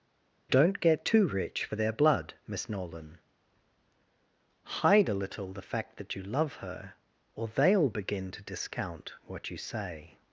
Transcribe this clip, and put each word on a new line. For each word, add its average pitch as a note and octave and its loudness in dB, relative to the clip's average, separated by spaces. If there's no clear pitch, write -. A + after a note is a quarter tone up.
Don't D#3+ 6
get D#3+ 4
too G#3+ 6
rich F#2+ -2
for - -4
their A2 0
blood, A2+ 4
Miss G#2+ -6
Nolan! E2+ -8
Hide F#3 4
a G#2+ 0
little G2 -4
the G2 -8
fact - -6
that - -10
you G2 -8
love C3+ -2
her, F#2 -10
or A2+ -4
they'll D#3 4
begin F#2+ -4
to - -14
discount F2+ -8
what - -10
you E2+ -8
say. F2 -8